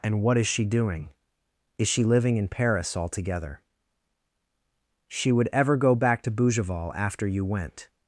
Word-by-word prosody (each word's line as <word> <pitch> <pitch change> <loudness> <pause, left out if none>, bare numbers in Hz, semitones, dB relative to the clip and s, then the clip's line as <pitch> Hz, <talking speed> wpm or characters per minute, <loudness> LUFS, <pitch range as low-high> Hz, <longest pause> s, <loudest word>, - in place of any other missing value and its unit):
"And 105 -1 -1
what 120 +1 +4
is 115 -2 +2
she 115 +2 +1
doing? 100 -8 -2 0.7
Is 110 - 0
she 120 - +2
living 120 +1 +3
in 100 -2 -2
Paris 100 -2 -1
altogether?" 85 -3 -6 1.5
"She 130 - -1
would 120 -1 +3
ever 140 +2 +3
go 130 -1 +5
back 120 -1 +2
to 120 - -4
Bougival 105 -8 -1
after 100 +1 -3
you 95 0 -2
went. 95 -5 -7
110 Hz, 155 wpm, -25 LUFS, 95-120 Hz, 1.5 s, go